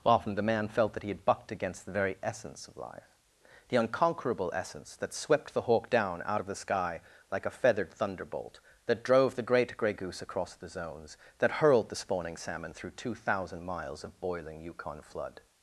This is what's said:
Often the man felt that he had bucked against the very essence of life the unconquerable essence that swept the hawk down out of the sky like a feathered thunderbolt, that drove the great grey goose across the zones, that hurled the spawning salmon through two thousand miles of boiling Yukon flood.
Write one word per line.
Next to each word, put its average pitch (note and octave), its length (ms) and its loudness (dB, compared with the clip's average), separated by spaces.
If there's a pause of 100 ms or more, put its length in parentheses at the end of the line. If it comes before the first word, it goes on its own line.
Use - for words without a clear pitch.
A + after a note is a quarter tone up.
Often A2 280 6
the G2 80 0
man G#2+ 260 2
felt G#2+ 260 2
that - 100 -8
he G#2 60 -4
had F#2+ 160 -6
bucked - 260 2
against F#2+ 340 -6
the G2 60 -10
very G2 320 0
essence - 440 -8
of - 80 -20
life - 280 -12 (680)
the B2 80 2
unconquerable A2+ 760 0
essence - 440 -8
that - 160 -6
swept - 400 2
the A#2+ 80 0
hawk A2+ 280 2
down G2 360 2
out G#2 160 0
of F#2 80 -4
the G2 80 -4
sky F2+ 460 -2 (300)
like G2 140 -2
a G2+ 60 0
feathered G#2 420 2
thunderbolt, F2 680 -6 (280)
that A2+ 160 0
drove B2+ 320 6
the A#2+ 80 -4
great B2 340 2
grey G#2+ 160 2
goose F#2 300 -8
across - 320 -4
the F2 140 -14
zones, D#2+ 500 -10 (180)
that A#2+ 140 2
hurled C3 400 6
the G2 40 -6
spawning E2+ 400 -2
salmon E2 380 -8
through - 160 -10
two - 240 -6
thousand F#2+ 500 -2
miles D#2 400 -6
of - 160 -14
boiling D#2+ 440 -6
Yukon D#2 400 -10
flood. C2+ 360 -10 (240)